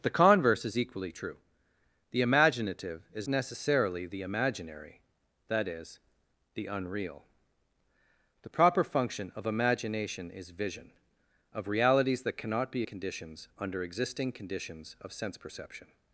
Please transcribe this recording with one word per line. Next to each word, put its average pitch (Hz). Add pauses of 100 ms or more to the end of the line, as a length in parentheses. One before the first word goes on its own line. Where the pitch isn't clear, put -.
The -
converse 170
is 107
equally 95
true. 78 (720)
The 123
imaginative 120
is 107
necessarily 120
the 95
imaginary; 92 (480)
that 110
is, 82 (560)
the 104
unreal. 92 (1160)
The -
proper 175
function 110
of 104
imagination 110
is 90
vision 90 (600)
of 101
realities 127
that 107
cannot 113
be 123
conditions 90
under 95
existing 117
conditions 87
of 95
sense 101
perception. - (260)